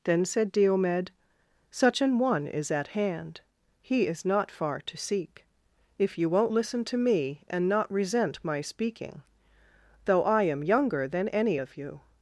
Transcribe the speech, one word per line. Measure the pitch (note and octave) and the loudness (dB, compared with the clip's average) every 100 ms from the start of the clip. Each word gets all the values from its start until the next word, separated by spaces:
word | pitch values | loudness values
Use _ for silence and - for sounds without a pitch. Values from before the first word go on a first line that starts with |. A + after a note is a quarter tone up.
Then | - E3+ | 2 2
said | F#3 A#3 G#3+ | 2 0 0
Diomed, | G#3 G3 F#3+ F#3 F3+ F#3 _ _ _ _ _ _ | 2 4 4 2 0 -4 _ _ _ _ _ _
"Such | - B3 - | 2 2 4
an | C#4 A#3+ | 0 2
one | C4 F3 D3 | 2 0 -2
is | D3 D3 | -6 -2
at | D3+ C#3+ | -4 -2
hand; | G#3 G3+ E3 D#3+ D#3+ _ _ _ _ | -4 -2 -4 -10 -16 _ _ _ _
he | - C4 F#3+ | -2 0 0
is | E3 | -2
not | F#3 G3+ - | 0 0 -2
far | - D#3 C#3 | -4 -4 -4
to | - D#3+ | -10 -12
seek, | - G3+ D#3+ - _ _ _ _ _ - | -4 -4 -4 -16 _ _ _ _ _ -2
if | G3 - | -2 0
you | E3 | 0
won't | F#3 A3+ | 2 2
listen | A3 A3+ A#3+ | 0 -2 -4
to | A3+ B3 | -4 0
me | B3 F#3+ C3+ D3 _ | 2 2 0 -6 _
and | F3+ F3+ | -2 2
not | G#3 - | 0 0
resent | G3 F#3+ A#3 F#3 - | -2 0 0 0 -2
my | E3 D3 | -4 -4
speaking | D3 - A3+ A3 - D3 - _ _ _ _ _ _ _ | -6 -4 -6 -4 -12 -12 -20 _ _ _ _ _ _ _
though | - F#3 | 2 4
I | F#3+ A3 | 4 4
am | F#3+ C#3+ | 2 0
younger | D3+ A#3 C#4 D3+ C3+ | 2 2 2 0 -2
than | F3 G3+ | -2 0
any | G#3 A3+ D3 | 0 2 0
of | C3 - | -4 -10
you. | C#3+ D3 _ _ | -12 -14 _ _